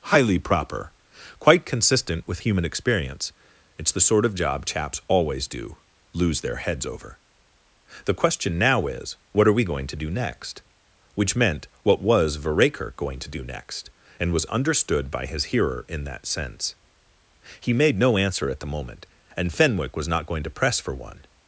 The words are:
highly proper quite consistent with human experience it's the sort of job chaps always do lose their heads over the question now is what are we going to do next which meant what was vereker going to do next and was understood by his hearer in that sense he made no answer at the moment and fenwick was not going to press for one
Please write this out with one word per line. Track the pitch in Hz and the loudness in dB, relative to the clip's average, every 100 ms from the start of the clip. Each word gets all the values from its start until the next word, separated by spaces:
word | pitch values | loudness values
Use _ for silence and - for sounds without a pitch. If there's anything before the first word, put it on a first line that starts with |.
highly | - 160 117 90 | 4 4 6 2
proper | - 85 - 52 - _ _ - - - | 2 0 0 -8 -10 _ _ -20 -20 2
quite | - 175 | 6 6
consistent | - 120 - 131 - 82 - | 4 0 2 2 0 -6 -4
with | 90 | -4
human | 117 95 | 0 0
experience | 82 - - 104 67 65 - _ _ _ _ - | 0 -2 -2 0 -2 -8 -10 _ _ _ _ -4
it's | 78 | -4
the | 95 | 2
sort | - 107 | 4 4
of | 117 | 4
job | 92 78 69 | 0 -2 -2
chaps | - 82 73 - - | -4 -4 -4 -8 2
always | 95 78 67 - | 2 2 -2 -6
do | 62 53 - _ _ _ | -8 -10 -16 _ _ _
lose | 85 85 76 | 0 0 0
their | 64 | -4
heads | 62 - 73 64 | -6 -4 -4 -6
over | 58 55 - _ _ _ _ _ _ _ - | -10 -16 -20 _ _ _ _ _ _ _ -6
the | - | -2
question | 95 165 - 98 85 | 2 2 0 -4 0
now | 120 123 71 | 2 2 -2
is | 60 - - _ | -6 -12 -16 _
what | 101 107 | 4 4
are | |
we | 107 | 4
going | 101 71 69 | 0 -4 -6
to | |
do | 76 78 | -6 -6
next | 98 101 - - - _ _ _ _ _ | -4 -6 -8 -16 -16 _ _ _ _ _
which | - 101 | -2 0
meant | 123 113 73 - _ | 2 2 0 -10 _
what | 104 98 | 2 4
was | 98 110 78 73 | 4 4 4 0
vereker | 76 80 143 - 57 | 0 4 2 2 -12
going | - 71 65 | -6 -6 -6
to | 71 | -10
do | 71 | -10
next | 62 55 - - - _ _ - | -10 -12 -12 -14 -14 _ _ -4
and | 87 | 0
was | 82 | 0
understood | - 113 143 - - 76 69 | 0 -2 0 -2 0 -2 0
by | 65 | -6
his | 65 82 | -6 -6
hearer | - 123 80 62 - | -2 0 0 -2 -8
in | 80 | -8
that | 69 62 | -8 -10
sense | - - 67 52 - - _ _ _ _ _ _ - - | -8 -6 -8 -8 -10 -10 _ _ _ _ _ _ -20 -8
he | - | -2
made | 120 151 101 | 2 2 4
no | 127 104 | 4 4
answer | 98 - 69 | 2 0 -4
at | 67 | -4
the | 73 | -6
moment | 73 60 52 - _ _ - | -6 -6 -12 -20 _ _ -4
and | 87 | -4
fenwick | - 156 98 69 | 2 2 2 -2
was | 82 76 | -4 -2
not | 82 76 | -2 -2
going | 80 | -6
to | 73 | -6
press | - 131 - | -2 -2 0
for | - | -6
one | 64 55 - - _ | -8 -10 -18 -20 _